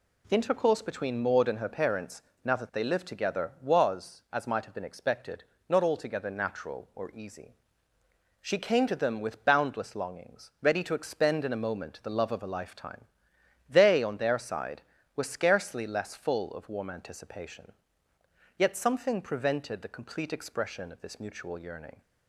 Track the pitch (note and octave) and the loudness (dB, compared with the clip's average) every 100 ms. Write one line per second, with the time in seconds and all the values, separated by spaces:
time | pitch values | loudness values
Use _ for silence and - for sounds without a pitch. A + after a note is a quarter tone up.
0 | _ _ - A3 A3+ C4+ A3+ G#3+ - - | _ _ 0 0 2 2 4 2 0 -4
1 | C#3 A#2+ A#2+ B2+ B2 A2 G#2+ - D3 G2 | -4 0 4 4 4 0 -4 0 0 0
2 | E2+ - _ _ B2+ B2 A#2 A2 A#2+ F3+ | -4 -14 _ _ -2 -2 -2 -4 0 -2
3 | - G#2+ G2+ F#2 E2+ - C3 E3+ A#2+ F#2+ | -4 -2 -2 0 -4 -6 2 4 4 0
4 | - - _ A#2 B2 A2+ G#2 G2+ F2 - | -10 -20 _ -8 -2 -2 -2 -10 -10 -4
5 | - A#2 - E2 _ _ _ F3+ F3 D3+ | -2 -2 -6 -12 _ _ _ 2 4 0
6 | A#2+ G#2+ G2+ G2 G2 - - C2 - - | -4 -6 -4 -2 -4 -4 -10 -10 -12 -12
7 | F#2+ A2 G#2+ - - _ _ _ _ _ | -12 -10 -14 -16 -20 _ _ _ _ _
8 | _ _ _ _ - G3 - A#3 B3+ E3 | _ _ _ _ -4 -2 4 4 4 2
9 | C3+ A2 G#2+ - - C#3+ C#3+ A2 G2+ G#2 | 0 0 -4 2 6 6 4 -2 -8 -6
10 | F2+ F2+ - - - _ C#3+ D#3+ F3 D#3 | -6 -6 -18 -20 -20 _ 4 4 0 -4
11 | - - D3+ D#3 C#3 A2+ A2+ G#2+ D#2 - | -4 0 2 2 -2 -2 -2 -4 -6 -10
12 | A2 A2 A2 A2 G2 F#2 F2+ - - - | -4 0 0 -2 -4 -6 -6 -12 -14 -14
13 | - _ _ _ _ _ _ C#3+ G#3 E3 | -18 _ _ _ _ _ _ 8 10 8
14 | A2 G#2 A2+ A#2+ - E2 B1+ D2 _ _ | 2 0 0 0 -2 -6 -6 -8 _ _
15 | _ - C3+ - E3+ G3 - A#2+ A2 G#2 | _ -6 -6 2 4 4 2 -8 -4 -4
16 | F#2+ - - A#2+ F2 - - G#2 F#2+ F2+ | -4 -6 -2 -2 -2 -8 -8 -6 -6 -10
17 | - F#2 - - E2 - - _ _ _ | -12 -16 -14 -12 -12 -14 -20 _ _ _
18 | _ _ _ _ _ - F#3 - - B3+ | _ _ _ _ _ 0 0 0 -6 -4
19 | - G3+ - C#3 C#3 C#3+ - G#2 G#2 - | -2 -4 -4 0 0 0 -4 -10 -10 -14
20 | A2+ - D#3 D3+ - - G#2+ - F2 E2 | -10 -8 -6 -8 -6 -6 -4 -6 -12 -12
21 | G2 - G#2 - F2 F2 E2+ E2 D#2 - | -14 -10 -12 -10 -10 -10 -10 -12 -14 -20
22 | _ _ | _ _